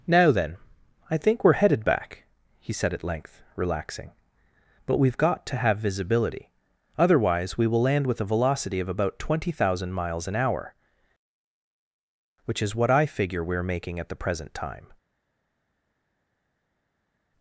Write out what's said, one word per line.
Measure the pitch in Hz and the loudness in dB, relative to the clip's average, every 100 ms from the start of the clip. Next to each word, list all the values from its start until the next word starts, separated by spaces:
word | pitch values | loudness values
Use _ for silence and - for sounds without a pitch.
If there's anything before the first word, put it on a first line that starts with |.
| - | 4
"Now | 170 170 | 6 6
then, | 107 78 87 - - _ _ - | 4 0 -8 -20 -20 _ _ -6
I | 160 | 0
think | 214 226 | 0 4
we're | 190 - | 4 6
headed | 202 131 | 4 4
back," | 107 - - - _ _ _ _ | 2 0 -4 -20 _ _ _ _
he | - | -10
said | 107 95 | -2 -2
at | 85 | -2
length, | 85 82 - - - | -6 -6 -10 -20 -16
relaxing. | - 90 78 - - - _ _ _ _ _ _ _ | -4 -2 -2 -6 -12 -14 _ _ _ _ _ _ _
"But | - 135 | -2 2
we've | 135 - | 2 2
got | 165 - - | 0 0 -6
to | 123 | -2
have | 113 104 | 0 0
visibility, | 110 95 90 117 101 - - _ _ _ _ - | -2 -4 -2 0 0 -6 -16 _ _ _ _ 0
otherwise | 175 156 101 87 92 - | 4 4 4 0 -2 0
we | 113 | 2
will | 113 | 2
land | 127 143 139 | 2 0 0
with | 113 | -2
a | |
velocity | 101 110 127 135 98 92 | 0 2 2 0 -2 -4
of | 92 | -4
about | 92 98 - | -2 -2 -4
twenty | - 160 175 | -4 -4 -4
thousand | - 98 90 92 | -2 -2 0 -4
miles | 92 85 85 85 | -4 -4 -6 -4
an | |
hour, | 104 131 82 - _ _ _ _ _ _ _ _ _ _ _ _ _ _ _ _ _ | -2 -2 -4 -8 _ _ _ _ _ _ _ _ _ _ _ _ _ _ _ _ _
which | - 110 | -8 -4
is | 104 | -4
what | 110 117 | 0 2
I | 135 | 4
figure | 151 - 95 90 | 2 -2 -2 -2
we're | 82 90 | -2 -2
making | 92 87 87 85 | -2 -4 -6 -10
at | 82 | -10
the | 90 | -6
present | - 85 76 | -4 -6 -8
time." | - 69 57 - - _ _ _ _ _ _ _ _ _ _ _ _ _ _ _ _ _ _ _ _ _ _ _ _ | -10 -10 -12 -18 -20 _ _ _ _ _ _ _ _ _ _ _ _ _ _ _ _ _ _ _ _ _ _ _ _